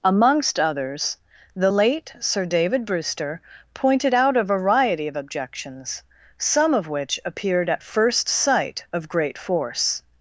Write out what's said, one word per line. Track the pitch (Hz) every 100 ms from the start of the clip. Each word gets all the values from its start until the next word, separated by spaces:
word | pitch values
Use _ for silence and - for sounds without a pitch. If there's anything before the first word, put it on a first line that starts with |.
Amongst | 190 196 233 302 - -
others, | 156 143 135 143 - - _ _ _
the | 190
late | 190 202 220 311 - -
Sir | - 202
David | 180 170 175 254
Brewster | 214 180 156 - 147 165 - - _
pointed | - 262 262 269
out | 247 269 254
a |
variety | 196 196 190 240 254 160 151
of | 143
objections, | 139 147 127 - 143 131 131 - _ _ - _
some | - 294 320
of | 254 156
which | 147 139 -
appeared | 175 - 196 180 170
at | 160
first | - 220 226 233 -
sight | - - 233 143 - -
of | 175 156
great | 170 147 -
force. | - 175 123 - - - _ _